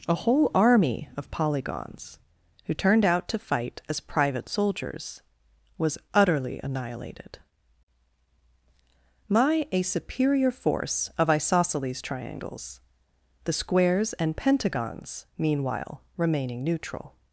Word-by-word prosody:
A 170 - +3
whole 250 - +3
army 190 - +5
of 140 - -8
Polygons, 150 -4 -4 0.5
who - - -1
turned 205 +2 +4
out 175 0 +2
to 220 - -2
fight 120 - -4
as 155 -1 -2
private 140 -5 -1
soldiers, 205 -1 -3 0.6
was 160 -2 0 0.2
utterly 165 -11 +3
annihilated 125 -3 -8 1.9
my 285 +9 +3
a 185 - +2
superior 260 +8 +1
force 250 - -1
of 165 -1 +3
Isosceles 155 -4 +2
Triangles, 115 - -9 0.6
the 165 - -1
Squares 185 +6 +2
and 160 -2 -2
Pentagons 200 - -1
meanwhile 145 -2 -2 0.2
remaining 135 -7 -1
neutral. 165 +1 -5
165 Hz, 105 wpm, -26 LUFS, 140-205 Hz, 1.9 s, army